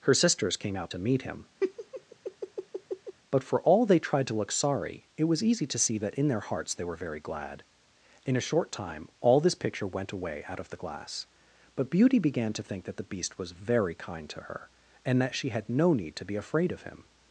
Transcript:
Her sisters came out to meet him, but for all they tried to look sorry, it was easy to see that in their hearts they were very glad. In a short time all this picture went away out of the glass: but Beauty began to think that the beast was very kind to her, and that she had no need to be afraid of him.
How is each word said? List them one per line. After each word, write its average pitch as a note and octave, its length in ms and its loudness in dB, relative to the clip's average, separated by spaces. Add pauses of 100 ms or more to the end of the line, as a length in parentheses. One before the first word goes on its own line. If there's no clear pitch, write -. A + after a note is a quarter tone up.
Her C3+ 140 6
sisters A#2 420 2
came G2+ 180 -4
out F2+ 160 -6
to F2+ 80 -8
meet B2+ 240 2
him, D#2 240 -10 (1800)
but C3 140 2
for - 180 0
all G3+ 240 6
they F#3 140 8
tried C3+ 260 0
to A#2 80 -4
look G#2+ 160 0
sorry, G2+ 560 -2 (100)
it D#3 80 0
was E3 200 2
easy A3 240 2
to B2+ 100 -4
see A2+ 200 0
that G2+ 180 -2
in C#3 100 2
their A#2+ 140 2
hearts - 340 -6
they - 80 -6
were F2 140 -4
very D#2+ 240 -6
glad. D2 420 -10 (640)
In C3 80 2
a B2 140 0
short E3 240 0
time D#2+ 360 -10 (120)
all B2 180 8
this E3 160 4
picture - 320 -4
went F#2+ 240 -6
away E2+ 380 -6
out F2+ 100 -8
of F2+ 120 -12
the F2 60 -10
glass: - 520 -10 (480)
but C3+ 120 -2
Beauty B3 300 6
began B2+ 360 2
to - 100 -6
think F#2+ 200 -6
that - 120 -10
the - 100 -8
beast - 320 -8
was F2 140 -8
very G2 420 0
kind D#2+ 360 -10
to - 100 -12
her, - 300 -12 (340)
and B2+ 180 2
that B2+ 140 -2
she C3+ 140 -4
had G#2+ 180 -4
no D#3 240 4
need F2 240 -2
to - 80 -10
be G2+ 100 -6
afraid D#3 380 0
of F2+ 100 -10
him. - 220 -16 (260)